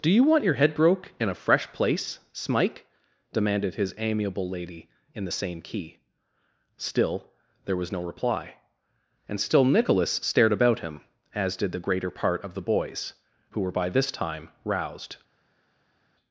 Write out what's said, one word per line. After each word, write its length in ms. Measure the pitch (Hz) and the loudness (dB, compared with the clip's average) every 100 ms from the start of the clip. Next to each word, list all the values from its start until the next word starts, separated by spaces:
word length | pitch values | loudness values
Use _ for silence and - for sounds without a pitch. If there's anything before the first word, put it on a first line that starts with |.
'Do 80 | 160 | 4
you 140 | 208 | 4
want 200 | 277 311 | 6 4
your 120 | 208 | 2
head 180 | 123 151 | 4 2
broke 400 | 160 160 190 - _ | 6 4 4 -4 _
in 100 | 107 | -2
a 60 | |
fresh 320 | 90 - 139 - | -2 2 2 2
place, 520 | - 107 165 - - _ | 0 0 0 -4 -12 _
Smike?' 540 | - - 120 202 - _ _ _ _ _ | -12 -2 0 0 -2 _ _ _ _ _
demanded 420 | 110 104 101 98 | 0 0 0 -2
his 180 | 95 95 110 | -2 -4 -2
amiable 500 | 110 107 101 95 92 | -2 0 -2 -2 -4
lady 400 | 92 87 82 - _ _ | -6 -8 -10 -16 _ _
in 120 | 110 | -8
the 60 | 95 | -6
same 320 | - 95 85 | -4 -6 -6
key. 360 | - 107 80 _ _ _ _ _ _ _ _ _ | -8 -8 -8 _ _ _ _ _ _ _ _ _
Still 540 | - - 92 92 - _ _ _ - | -4 0 0 0 -8 _ _ _ -4
there 100 | 92 | -2
was 160 | 87 | -2
no 100 | 95 | -4
reply, 540 | 87 - 123 92 76 - _ _ _ _ _ _ - | -6 -4 -2 -2 -6 -18 _ _ _ _ _ _ -8
and 140 | 104 | -6
still 240 | - 147 131 | 2 4 4
Nicholas 460 | 180 240 98 85 | 2 2 2 2
stared 420 | - - - 113 | -2 0 4 4
about 260 | 101 123 110 | 4 2 2
him, 220 | 82 76 _ _ _ 107 | -4 -10 _ _ _ -4
as 220 | 95 - | -4 -2
did 160 | 98 | -4
the 120 | 90 95 | -2 -2
greater 240 | 92 92 | -2 -2
part 320 | - 98 87 95 | -2 -2 0 -4
of 80 | |
the 80 | 98 | -6
boys, 520 | 92 104 78 - - - _ _ _ | 0 0 0 -8 -12 -14 _ _ _
who 100 | 113 | -4
were 140 | 92 | -2
by 160 | 92 90 | -2 0
this 200 | 110 131 | 0 -2
time 400 | - 82 78 80 _ | -4 -6 -6 -12 _
roused. 540 | 104 95 78 78 - - _ _ _ _ _ _ _ _ _ _ _ | -4 -2 -4 -10 -16 -18 _ _ _ _ _ _ _ _ _ _ _